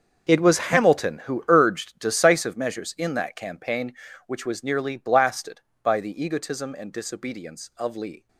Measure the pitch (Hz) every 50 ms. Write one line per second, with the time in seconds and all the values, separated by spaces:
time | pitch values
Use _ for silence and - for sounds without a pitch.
0 | _ _ _ _ _ - 165 156 170 175 160 - - - 170 180 233 180 147 -
1 | - 95 78 - - - 131 117 - - 170 160 135 113 95 - - - _ _
2 | - 110 110 - - 165 175 165 - 117 92 110 131 123 - 117 - - - -
3 | 165 170 143 120 87 - - - 113 98 87 - - - 117 120 123 123 123 -
4 | - - - - _ - 127 123 - 127 113 104 - 139 143 139 131 139 135 123
5 | _ 113 117 131 131 127 - - - - - _ _ _ _ _ _ 117 110 107
6 | 98 107 95 107 147 170 156 147 - - 143 127 139 135 135 - 107 101 87 113
7 | 110 - 120 110 - 127 120 104 85 80 - - - - _ - 120 120 113 110
8 | 110 104 80 - _ _ _